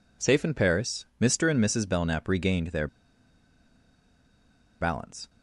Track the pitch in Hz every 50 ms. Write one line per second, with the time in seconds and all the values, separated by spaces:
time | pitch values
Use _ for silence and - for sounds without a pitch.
0 | _ _ _ _ - - 131 151 - 170 147 - 104 92 82 92 - - - -
1 | - _ _ _ 110 120 - - 165 160 156 123 107 104 - 120 107 90 95 87
2 | 85 82 82 78 - - 95 90 85 95 92 90 82 82 - 78 76 71 _ _
3 | _ _ _ _ _ _ _ _ _ _ _ _ _ _ _ _ _ _ _ _
4 | _ _ _ _ _ _ _ _ _ _ _ _ _ _ _ _ 85 85 78 62
5 | - - - - - _ _ _